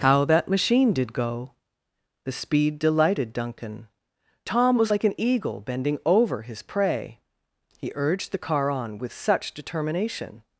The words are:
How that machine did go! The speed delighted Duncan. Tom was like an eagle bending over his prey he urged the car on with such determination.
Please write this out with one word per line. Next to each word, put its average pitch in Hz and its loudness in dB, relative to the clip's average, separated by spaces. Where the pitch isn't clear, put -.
How 143 4
that 160 2
machine 233 2
did 127 -2
go! 120 -4
The 139 -4
speed 151 0
delighted 156 2
Duncan. 113 -6
Tom 247 2
was 220 2
like 208 2
an 202 4
eagle 185 0
bending 131 -2
over 180 4
his 113 -12
prey 123 -2
he - -6
urged 151 -2
the 180 -4
car 143 0
on 117 -4
with 120 -8
such - -2
determination. 151 -6